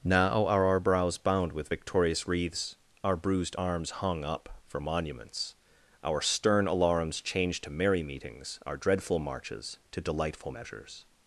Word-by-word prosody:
Now 95 +4 +5
are 95 -2 +5
our 95 0 +5
brows 90 -1 +3
bound 95 -3 +2
with 75 -1 -6
victorious 80 -2 +1
wreaths, 85 -1 -1 0.3
Our 95 -2 +2
bruised 90 +1 -1
arms 90 -3 -2
hung 85 -7 -2
up 80 +1 -5 0.2
for 70 - -6
monuments; 80 0 -4 0.5
Our - - 0
stern 105 -2 +4
alarums 85 -4 +2
changed 90 -2 0
to - - -8
merry 90 +3 +2
meetings, 70 -2 -10
Our - - -5
dreadful 95 -3 +1
marches 65 -3 -7
to - - -6
delightful 80 0 -3
measures. - - -12
90 Hz, 150 wpm, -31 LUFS, 80-95 Hz, 0.5 s, Now